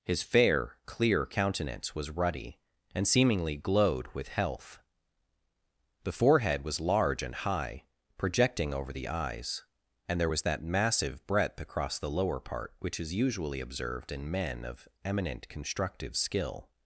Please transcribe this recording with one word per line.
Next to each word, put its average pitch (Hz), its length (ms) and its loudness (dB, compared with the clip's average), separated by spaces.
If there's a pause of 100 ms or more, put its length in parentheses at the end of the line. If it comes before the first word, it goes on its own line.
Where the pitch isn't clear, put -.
His 90 200 0
fair, 85 600 4
clear 101 400 2
countenance 90 680 -2
was 76 160 -4
ruddy, 76 500 -2 (360)
and 101 120 2
seemingly 98 480 4
glowed 90 580 2
with 67 160 -6
health. - 500 -4 (1200)
The 95 80 -4
forehead 110 520 4
was 78 180 -4
large 85 400 2
and 62 140 -6
high, 69 480 -4 (340)
projecting 90 560 2
over 67 180 -4
the 65 160 -6
eyes, 65 560 -6 (460)
and 87 100 0
there 82 100 4
was 78 160 0
that 73 200 -2
massive 87 640 0
breadth 98 320 0
across 73 400 -4
the 73 120 -4
lower 82 280 0
part - 400 -8
which - 200 -6
is 82 160 -6
usually 95 440 -2
observed 62 520 -6
in 71 200 -4
men 71 340 -2
of 60 220 -10 (160)
eminent 92 460 -2
constructive - 680 -6
skill. - 540 -4 (180)